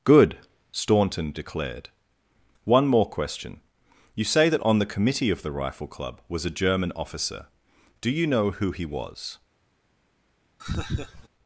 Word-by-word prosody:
"Good!" -, -, +8 dB, 0.3 s
Staunton 95 Hz, -7 st, +2 dB
declared. -, -, -8 dB, 0.7 s
"One 130 Hz, +5 st, +6 dB
more 115 Hz, -6 st, +5 dB
question. -, -, -7 dB, 0.5 s
You 110 Hz, -, -1 dB
say 155 Hz, +9 st, +5 dB
that 160 Hz, -2 st, +1 dB
on 110 Hz, -1 st, +5 dB
the 100 Hz, -, +2 dB
committee 110 Hz, +5 st, +1 dB
of 90 Hz, -, -1 dB
the 75 Hz, -, -6 dB
Rifle 70 Hz, -1 st, -6 dB
Club -, -, -10 dB
was 85 Hz, 0 st, -4 dB
a 85 Hz, -, -5 dB
German 95 Hz, -2 st, +1 dB
officer. -, -, -5 dB, 0.5 s
Do 115 Hz, -, -1 dB
you 165 Hz, +6 st, +1 dB
know 110 Hz, -9 st, +2 dB
who 100 Hz, -3 st, -3 dB
he 85 Hz, -, -7 dB
was?" 75 Hz, -2 st, -8 dB
100 Hz, 135 wpm, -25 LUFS, 85-120 Hz, 0.7 s, Good